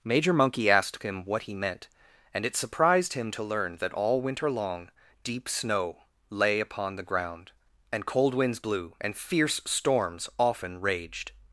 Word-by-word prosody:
Major 150 +10 +4
Monkey 130 -7 +4
asked 100 -1 +5
him 95 -4 -6
what 105 +2 -2
he 105 - -10
meant. 95 -2 -4 0.5
And - - -2
it - - -2
surprised 175 +2 +4
him 120 -5 -4
to 110 - -5
learn 105 -5 -3
that 90 - -3
all 125 +6 +2
winter 135 +3 -1
long 95 -8 -4 0.3
deep 125 +1 -5
snow 100 -7 -1 0.3
lay 105 0 +3
upon 100 -2 -4
the 100 - -8
ground, 90 0 -4 0.4
and - - -3
cold 135 +1 +3
winds 125 -3 +1
blew, 100 -7 -4
and 105 0 -3
fierce 155 -4 +2
storms 115 -11 +1
often 115 -7 +1
raged. 90 -4 -3
105 Hz, 165 wpm, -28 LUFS, 95-125 Hz, 0.5 s, asked